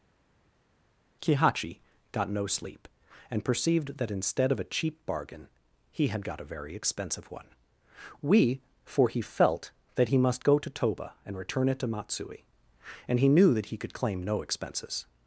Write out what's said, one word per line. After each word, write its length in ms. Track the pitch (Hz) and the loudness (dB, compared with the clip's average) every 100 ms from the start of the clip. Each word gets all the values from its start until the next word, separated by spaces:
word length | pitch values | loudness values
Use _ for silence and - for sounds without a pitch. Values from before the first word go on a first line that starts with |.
| _ _ _ _ _ _ _ _ _ _ _ _ | _ _ _ _ _ _ _ _ _ _ _ _
Kihachi 600 | - 139 151 - 90 - _ _ _ | 0 4 4 2 -8 -12 _ _ _
got 180 | 110 95 | -4 -2
no 160 | 101 101 | -2 -2
sleep, 420 | - - - - _ _ - - | -4 -8 -14 -20 _ _ -20 -6
and 140 | 110 | -2
perceived 540 | - 120 - 165 143 135 | 0 0 2 2 0 -6
that 120 | 113 | -4
instead 420 | 98 - - 131 | -2 -2 0 0
of 60 | 117 | 0
a 60 | |
cheap 400 | 95 - 160 - - | -2 -4 -4 -6 -6
bargain 420 | 78 73 78 73 _ _ _ _ | -6 -6 -14 -18 _ _ _ _
he 160 | - 139 | -2 0
had 160 | 104 | 0
got 160 | 95 76 | -6 -8
a 40 | |
very 300 | 76 78 73 | -10 -10 -8
expensive 560 | 92 - - 92 - - | -6 -6 -4 -6 -8 -10
one; 180 | - - _ _ _ _ - - - | -14 -14 _ _ _ _ -20 -20 -8
we 400 | 143 214 127 131 _ _ - | 4 6 4 0 _ _ -4
for 240 | - 123 | 2 2
he 100 | 120 | 2
felt 500 | - - 170 82 - _ _ - | -6 2 2 2 -8 _ _ 0
that 120 | 117 | 4
he 80 | 131 | 4
must 300 | 127 123 | 4 2
go 140 | - 147 | 4 4
to 120 | 147 | 2
Toba 440 | - 117 92 78 - - | -2 -2 -2 -10 -12 -10
and 100 | 95 | -8
return 340 | 95 135 131 | -4 0 0
it 100 | 131 | 0
to 80 | 117 | -2
Matsui, 580 | 107 - - 95 - _ _ _ _ - - - | -4 -6 -8 -8 -12 _ _ _ _ -20 -14 -2
and 120 | 123 | 4
he 80 | 135 | 6
knew 260 | 151 196 110 | 8 6 4
that 120 | 104 | -2
he 100 | 107 | -8
could 160 | 104 | -8
claim 280 | - 117 92 | -4 -2 -2
no 220 | 92 107 | -2 -2
expenses. 640 | 78 - 82 - - - - _ | -4 -6 -6 -8 -8 -12 -12 _